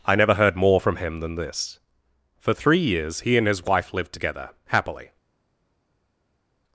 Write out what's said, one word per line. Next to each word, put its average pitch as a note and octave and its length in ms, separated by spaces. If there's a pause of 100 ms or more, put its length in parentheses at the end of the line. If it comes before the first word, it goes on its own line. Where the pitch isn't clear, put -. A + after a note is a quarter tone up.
I G2 120
never G#2+ 180
heard G2+ 220
more F#2+ 260
from G2 140
him E2 240
than E2 160
this. - 440 (600)
For - 140
three D#3 260
years E2 420
he A#2+ 180
and A2+ 100
his F#2+ 180
wife F#2 280
lived F2+ 200
together C#2+ 380 (160)
happily. D#2 440 (1600)